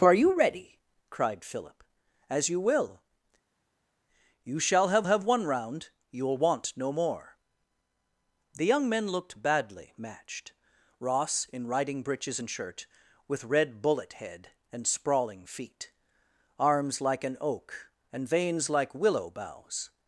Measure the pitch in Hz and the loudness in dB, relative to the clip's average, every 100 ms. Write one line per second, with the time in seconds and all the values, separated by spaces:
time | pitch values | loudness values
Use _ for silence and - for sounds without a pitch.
0 | 180 190 330 359 214 180 - _ _ _ | 8 8 6 4 2 0 -16 _ _ _
1 | _ - 120 101 - 117 76 _ _ _ | _ -2 -2 -2 -8 -10 -10 _ _ _
2 | _ _ _ 139 147 175 202 294 110 92 | _ _ _ -2 0 0 2 2 -2 -8
3 | _ _ _ _ _ _ _ _ _ _ | _ _ _ _ _ _ _ _ _ _
4 | _ _ _ _ - 151 - 185 190 208 | _ _ _ _ -8 -2 4 4 6 4
5 | 185 208 196 247 170 127 113 156 - _ | 4 2 4 2 2 -2 -2 -10 -12 _
6 | _ 123 131 131 160 135 - - 135 147 | _ -4 -2 2 2 2 -4 -6 -4 0
7 | 170 85 - _ _ _ _ _ _ _ | -2 -2 -10 _ _ _ _ _ _ _
8 | _ _ _ _ _ - 175 285 262 220 | _ _ _ _ _ -2 2 2 2 0
9 | 208 180 175 110 143 151 113 90 80 - | -2 -4 -6 -4 2 2 0 -12 -18 -14
10 | 110 101 - - - _ _ _ _ _ | -12 -14 -14 -14 -14 _ _ _ _ _
11 | 123 131 156 - - 127 120 127 143 139 | 0 0 0 -2 -4 -8 -2 -2 0 -4
12 | 127 135 - 123 117 - 95 - - _ | -4 -4 -4 -6 -6 -8 -8 -10 -18 _
13 | _ _ - 139 117 147 147 110 139 143 | _ _ -6 -6 0 2 2 -2 0 0
14 | 98 - 101 87 92 _ _ 120 113 - | -4 -14 -14 -14 -20 _ _ -6 -4 -2
15 | 147 139 120 95 90 - 117 _ - _ | 0 0 0 -8 -16 -12 -14 _ -18 _
16 | _ _ _ _ _ - 143 143 143 127 | _ _ _ _ _ 0 2 2 0 -2
17 | 135 135 135 131 147 110 - - - _ | -2 -2 -4 -4 -4 -4 -8 -18 -18 _
18 | _ 127 127 165 175 170 147 147 135 135 | _ -10 0 0 2 -2 0 0 0 0
19 | 208 143 87 101 92 69 - - - _ | 2 2 -4 -10 -10 -12 -12 -12 -12 _